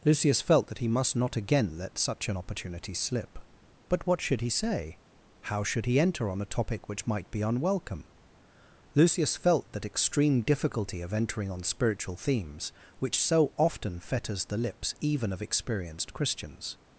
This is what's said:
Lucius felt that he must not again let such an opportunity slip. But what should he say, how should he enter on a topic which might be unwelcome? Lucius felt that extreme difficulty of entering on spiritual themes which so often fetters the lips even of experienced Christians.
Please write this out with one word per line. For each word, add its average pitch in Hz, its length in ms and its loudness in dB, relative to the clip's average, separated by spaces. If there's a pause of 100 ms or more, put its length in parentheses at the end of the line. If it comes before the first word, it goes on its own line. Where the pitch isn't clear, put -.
Lucius 151 380 4
felt 156 260 4
that - 120 -10
he 120 80 0
must 120 280 2
not 127 220 0
again 101 400 2
let 90 200 -6
such - 300 -2
an 98 100 -2
opportunity 90 560 -8
slip. - 440 -4 (500)
But - 200 0
what 180 120 2
should 123 220 0
he 120 80 0
say, 113 500 -2 (420)
how 104 220 -4
should 107 220 -2
he 120 140 4
enter 165 280 2
on 95 140 -2
a - 140 -6
topic 110 340 -2
which 104 180 -4
might 104 220 -2
be 107 140 -2
unwelcome? 123 680 -2 (840)
Lucius 165 420 4
felt - 360 2
that 104 120 -6
extreme 143 580 2
difficulty 107 600 0
of 87 100 -4
entering 107 380 -2
on 90 120 -6
spiritual 101 540 -2
themes 85 560 -4 (260)
which 131 200 -2
so 160 380 4
often 101 440 0
fetters 107 460 -4
the 104 120 -2
lips - 420 -4
even 131 320 0
of 92 100 -6
experienced 92 720 -4
Christians. - 640 -6 (220)